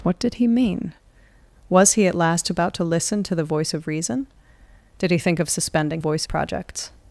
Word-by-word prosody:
What 175 0 0
did 240 +4 -2
he 245 0 +2
mean? 230 -5 +1 0.8
Was 190 +2 +8
he 210 -4 +4
at 175 - -1
last 170 +1 +2
about 175 -1 -1
to 180 - -2
listen 170 +5 0
to 185 - -4
the 165 - -1
voice 155 0 -2
of 160 -1 -6
reason? 165 - -3 0.7
Did 185 -1 -1
he 175 - +4
think 175 -1 0
of 170 -4 -1
suspending 160 -1 0
voice 155 -1 -2
projects? - - -6
175 Hz, 195 wpm, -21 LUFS, 160-195 Hz, 0.8 s, Was